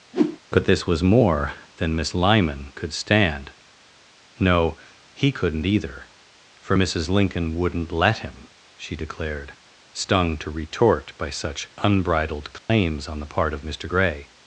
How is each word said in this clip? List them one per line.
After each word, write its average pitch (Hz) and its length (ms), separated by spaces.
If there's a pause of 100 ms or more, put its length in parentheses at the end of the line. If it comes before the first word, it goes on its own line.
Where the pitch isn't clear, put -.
(520)
But - 120
this 92 200
was 85 180
more 90 500 (240)
than 82 180
Miss 80 180
Lyman 90 640
could 76 180
stand. 80 600 (840)
'No, 87 380 (380)
he 139 160
couldn't 78 340
either, 95 440 (520)
for 95 160
Missus 90 320
Lincoln 87 480
wouldn't 85 340
let 85 280
him,' 62 320 (260)
she - 180
declared, 76 600 (400)
stung 87 460
to - 120
retort 80 680
by 73 140
such - 380 (100)
unbridled 82 760
claims 85 540
on 76 140
the 73 120
part 78 220
of 71 80
Mister 76 240
Grey. 82 460 (160)